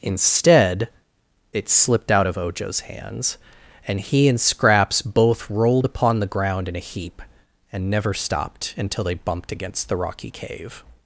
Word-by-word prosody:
Instead, 95 - +4 0.6
it - - -5
slipped 115 -3 +4
out 100 -2 +4
of 95 +2 -4
Ojo's 85 -2 -5
hands - - -6 0.5
and 100 -1 -4
he 140 +7 +3
and 125 -4 +2
Scraps 105 -4 +4
both 115 +1 +1
rolled 120 +5 +2
upon 115 -3 0
the 100 - -2
ground 95 -1 -3
in 90 - -8
a 85 - -6
heap 85 -2 -12 0.5
and 95 -1 -6
never 105 0 -1
stopped - - -5
until 100 -2 -5
they 90 0 -3
bumped 90 +1 -7
against - - -6
the - - -2
rocky - - -8
cave. - - -13
100 Hz, 155 wpm, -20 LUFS, 95-115 Hz, 0.6 s, Instead